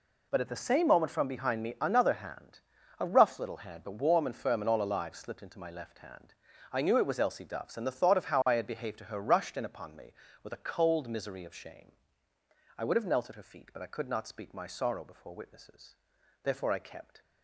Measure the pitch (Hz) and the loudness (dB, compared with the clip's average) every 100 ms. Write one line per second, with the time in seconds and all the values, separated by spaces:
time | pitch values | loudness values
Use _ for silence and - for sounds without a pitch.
0 | _ _ _ 131 123 120 - 277 339 180 | _ _ _ -2 -2 -6 0 2 6 4
1 | 156 - 135 123 131 113 113 - 156 240 | 4 -2 -2 -2 -2 -2 -4 -4 2 4
2 | 185 98 95 65 - - _ _ _ - | 4 2 -6 -14 -18 -20 _ _ _ -6
3 | 175 190 - - 104 110 101 85 98 104 | 4 8 8 6 -6 -6 -10 -10 -10 -2
4 | 143 170 143 113 135 113 107 113 101 98 | 2 4 2 -2 0 0 2 2 2 -2
5 | 85 - - 113 95 - 87 87 85 - | -4 -10 -12 -12 -12 -12 -12 -10 -12 -16
6 | - 60 - _ _ - - 131 156 240 | -18 -18 -20 _ _ -20 -6 -2 2 2
7 | 160 127 101 - 90 80 - - 120 - | 2 2 0 0 -8 -8 -6 -4 -4 2
8 | 180 196 - 147 127 120 110 110 113 - | 4 4 2 2 4 2 0 -6 -6 -8
9 | 95 104 107 180 - 139 110 104 82 76 | -8 -6 4 4 4 -6 -6 -8 -14 -14
10 | 60 _ - - 107 - - - 165 165 | -20 _ -20 -16 -12 -8 -6 2 4 4
11 | 120 113 101 95 85 - - - - _ | 0 -4 -4 -8 -10 -12 -14 -16 -20 _
12 | _ _ _ _ _ _ _ - 117 202 | _ _ _ _ _ _ _ -6 0 0
13 | 208 135 117 107 - 82 - - 90 - | 2 0 -2 -16 -16 -20 -16 -12 -10 -6
14 | 131 117 - - 101 98 90 - 123 98 | -2 -4 -4 -14 -12 -10 -10 -4 -2 -2
15 | 78 - - 90 - - - _ - _ | -8 -16 -14 -12 -14 -16 -20 _ -20 _
16 | _ _ _ _ 139 131 123 98 - - | _ _ _ _ -6 -2 -2 -2 -4 -16
17 | - - _ _ | -16 -20 _ _